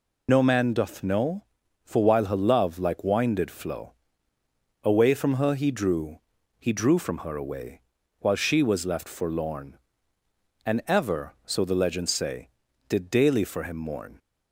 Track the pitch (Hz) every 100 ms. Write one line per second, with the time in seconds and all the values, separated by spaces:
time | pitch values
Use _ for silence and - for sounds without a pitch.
0 | _ _ - 131 131 127 123 117 101 -
1 | 95 101 135 196 _ _ _ _ _ 120
2 | 107 113 98 101 101 127 92 85 90 85
3 | 98 104 120 98 82 - 78 64 57 _
4 | _ _ _ _ _ _ _ _ 107 107
5 | 120 139 143 131 143 139 143 117 98 82
6 | 78 80 _ _ _ _ 120 104 113 175
7 | - 85 82 76 69 69 62 65 _ _
8 | _ _ 104 101 - 151 131 95 87 85
9 | - - 85 82 80 73 69 69 _ _
10 | _ _ _ _ _ _ - 113 - 196
11 | 123 78 71 _ - - 92 92 90 85
12 | 87 - 76 64 - _ _ _ _ 104
13 | 90 117 143 127 90 85 80 82 80 69
14 | 50 - _ _ _